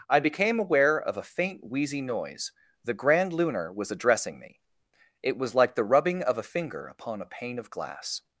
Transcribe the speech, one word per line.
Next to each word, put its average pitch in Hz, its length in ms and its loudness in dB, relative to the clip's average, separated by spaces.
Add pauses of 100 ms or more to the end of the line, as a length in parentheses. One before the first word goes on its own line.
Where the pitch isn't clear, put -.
"I 143 100 6
became 196 400 0
aware 156 400 4
of - 160 -2
a 98 80 -6
faint 185 400 -4
wheezy 139 380 -4
noise. 92 520 -6 (300)
The 117 120 -2
Grand 165 380 2
Lunar 127 380 -2
was 101 200 -6
addressing 104 480 2
me. - 200 -20 (640)
It 127 160 -2
was 123 160 -4
like 123 220 6
the 120 80 2
rubbing 151 400 2
of 123 160 0
a 104 100 -10
finger 98 380 -6
upon 107 340 -10
a 90 80 -10
pane 123 300 -10
of 110 100 -14
glass. - 540 -8 (160)